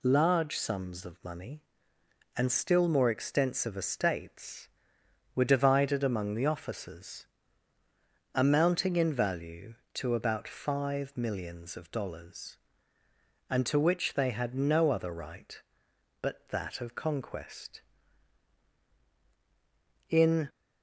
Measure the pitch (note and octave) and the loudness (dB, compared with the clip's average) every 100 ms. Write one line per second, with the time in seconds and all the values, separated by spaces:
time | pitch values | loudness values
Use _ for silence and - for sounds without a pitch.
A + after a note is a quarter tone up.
0 | B2+ C#3 E3 F3 D3+ - - G2 F#2 F2+ | 4 4 4 2 0 -6 -4 -4 -4 -8
1 | F2+ F2 F2+ F2 G2 D3+ _ _ _ _ | -10 -12 -10 -10 -10 -12 _ _ _ _
2 | _ _ _ - B2+ - - F3+ F3 D3 | _ _ _ -2 0 0 2 4 4 4
3 | B2 A2 - - C3 - A#2 F#2+ - - | 4 2 -2 0 0 -2 -6 -6 -6 0
4 | E3+ G2+ F2 - - - - _ _ _ | 0 0 -6 -16 -16 -16 -20 _ _ _
5 | _ _ _ - B2+ C3 C3+ C3+ C#3 C#3 | _ _ _ 0 4 6 6 6 4 2
6 | C3+ A2+ G#2 G#2+ C#3 D#3 - - - F2+ | 2 2 0 0 0 -2 -6 -10 -10 -14
7 | - - - _ _ _ _ _ _ _ | -14 -16 -18 _ _ _ _ _ _ _
8 | _ _ _ - C#3 D3 E3+ F3 F#3+ F3 | _ _ _ 2 4 6 4 2 0 2
9 | E3 B2+ G2+ F2 E2 E2+ G2+ A2+ _ - | 2 2 0 0 -8 -10 -14 -16 _ -4
10 | B2+ A#2 A2+ A2 - - - C#3+ C#3+ C#3+ | -2 0 0 -2 -6 -8 -4 -2 -2 -4
11 | C3+ - A#2 G2 F2 F2 E2+ - F2 A2+ | -6 -4 -2 -2 -6 -10 -12 -14 -8 -6
12 | G2 E2 E2+ - - - _ _ _ _ | -4 -8 -14 -16 -16 -18 _ _ _ _
13 | _ _ _ _ _ B2+ B2 D3 D#3 F3+ | _ _ _ _ _ 0 2 2 2 0
14 | - - C3 A2 A#2+ B2+ C#3+ D#3 D#3+ G#2 | -2 0 -2 -2 -4 0 2 4 4 2
15 | F2+ E2 D#2 E2+ - - _ _ _ _ | -2 -6 -8 -12 -16 -20 _ _ _ _
16 | _ _ C3+ - _ G2 E2 - A#2+ - | _ _ -6 -6 _ -6 -4 -8 -8 -4
17 | D#3+ C#3+ - D#2 C#2+ - - - _ _ | -2 -2 -4 -8 -10 -16 -16 -20 _ _
18 | _ _ _ _ _ _ _ _ _ _ | _ _ _ _ _ _ _ _ _ _
19 | _ _ _ _ _ _ _ _ _ _ | _ _ _ _ _ _ _ _ _ _
20 | _ D#3+ D#3+ E3 C#3+ _ _ _ | _ 4 6 4 -2 _ _ _